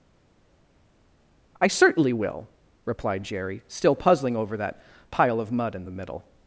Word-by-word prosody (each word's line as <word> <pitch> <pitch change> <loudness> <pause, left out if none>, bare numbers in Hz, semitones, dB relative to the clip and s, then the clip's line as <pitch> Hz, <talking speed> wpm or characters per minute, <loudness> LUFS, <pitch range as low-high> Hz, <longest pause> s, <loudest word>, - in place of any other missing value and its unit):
"I - - +5
certainly 160 - +5
will," 110 -3 -5 0.3
replied 95 0 -4
Jerry, 95 +1 -7
still - - +2
puzzling 135 -7 +3
over 110 0 -4
that 105 - -6 0.3
pile 115 -2 +2
of 115 +1 -6
mud 115 -5 -2
in 90 0 -13
the 95 - -13
middle. 95 0 -12
110 Hz, 140 wpm, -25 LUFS, 95-125 Hz, 0.3 s, I